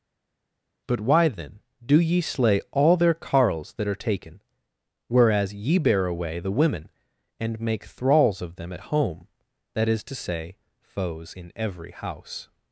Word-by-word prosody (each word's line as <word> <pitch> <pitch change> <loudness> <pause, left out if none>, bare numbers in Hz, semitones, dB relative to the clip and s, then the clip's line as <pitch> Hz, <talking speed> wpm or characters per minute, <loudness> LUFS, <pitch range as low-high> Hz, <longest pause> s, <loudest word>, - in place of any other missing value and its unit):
But 120 -3 -1
why 160 +8 +5
then 100 - -12 0.2
do 145 +6 +6
ye 170 +1 +2
slay 115 - +2
all 155 +6 +5
their 170 -1 +4
carles 125 - +1
that 105 - -4
are 100 0 -3
taken; 100 -4 -4 0.6
whereas 110 -5 +4
ye 120 - 0
bear 100 - +3
away 85 -1 -4
the 95 +2 -4
women 130 - 0 0.5
and 115 0 -4
make 110 -2 -3
thralls 130 -8 +3
of 85 0 -9
them 85 0 -10
at 90 - -12
home, 140 - -1 0.5
that 110 0 0
is 110 -1 0
to 135 - -10
say, 85 -4 -6 0.2
foes 85 -4 -7
in 85 -2 -14
every 95 -7 -6
house?" - - -9
110 Hz, 155 wpm, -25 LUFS, 90-135 Hz, 0.6 s, do